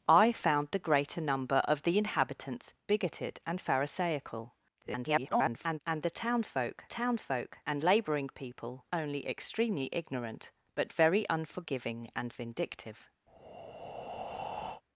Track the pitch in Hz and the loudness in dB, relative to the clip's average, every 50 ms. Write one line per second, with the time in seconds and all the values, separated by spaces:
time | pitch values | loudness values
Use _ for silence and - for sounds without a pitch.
0 | _ - 160 175 214 240 226 - - 170 151 147 147 - - 190 - 165 151 139 | _ 8 10 10 10 8 4 2 2 2 2 2 0 0 -4 -4 2 4 4 4
1 | 147 - - 170 160 147 135 135 131 127 143 135 - - 151 143 - 170 175 202 | 4 0 -4 -2 0 0 0 0 0 2 4 4 4 4 2 2 2 2 4 4
2 | 214 196 - 165 165 - 156 - - 139 127 247 - - - _ _ - 208 208 | 2 2 2 2 2 0 0 -8 -6 -8 -6 -8 -8 -14 -16 _ _ 0 0 2
3 | - 160 - - 131 110 - - _ - 175 180 - - 143 131 139 143 - - | 2 -4 -2 -4 -6 -6 -6 -6 _ -4 -6 -4 0 0 2 2 2 -2 -2 -2
4 | 180 170 160 139 _ - - 113 113 117 _ _ _ _ _ _ _ - 107 123 | 0 0 0 -2 _ -6 -8 -8 -10 -10 _ _ _ _ _ _ _ -6 -6 -4
5 | 120 139 151 - 135 - - - 135 131 117 - - 165 160 151 _ - 160 156 | -2 0 0 0 0 2 2 2 2 2 0 -2 -4 -4 -4 -2 _ -2 -2 0
6 | 139 170 _ - - 233 240 240 220 - - 135 123 113 - - - _ - - | -2 -2 _ -2 -2 0 0 0 -2 -2 -2 -2 -2 -2 -4 -10 -16 _ -6 -4
7 | 240 247 240 214 - - 135 123 - - - - _ 151 147 147 147 175 202 233 | -2 0 -2 -2 -2 -4 -4 -4 -4 -6 -12 -10 _ -4 -2 2 4 4 4 4
8 | 214 - 151 147 139 135 _ - 143 123 123 - - 120 127 143 _ _ - 165 | 4 2 -2 0 -2 -4 _ -10 -10 -10 -8 -8 -8 -8 -8 -8 _ _ -4 -2
9 | 156 147 143 143 - - 123 - - - - - 233 233 202 147 135 - - 170 | -2 -2 -4 -4 -4 -6 -6 -6 -8 -6 0 0 0 2 2 -2 -2 -2 -2 -4
10 | 165 - 139 127 120 113 110 - - - _ _ _ _ _ - 139 - - - | -4 -2 -4 -4 -4 -4 -6 -8 -12 -18 _ _ _ _ _ -4 -4 -2 4 4
11 | 160 160 175 214 - - 165 160 160 - - 180 165 - 135 127 - 120 117 117 | 6 6 6 4 2 2 0 -2 -2 -4 -8 -12 -6 -4 -6 -4 -4 -6 -6 -6
12 | 117 - _ 123 123 120 - - 120 117 117 - - - - - - 113 110 - | -10 -8 _ -6 -6 -6 -6 -6 -8 -6 -4 -4 -4 -4 -6 -12 -12 -14 -14 -16
13 | - _ _ _ _ _ - - - - - - - - - - - - - - | -20 _ _ _ _ _ -20 -20 -20 -20 -18 -16 -16 -16 -16 -14 -14 -14 -12 -12
14 | - - - - - - - - - - - - - - - - _ _ _ | -12 -10 -10 -10 -10 -10 -8 -8 -8 -6 -6 -6 -8 -8 -10 -12 _ _ _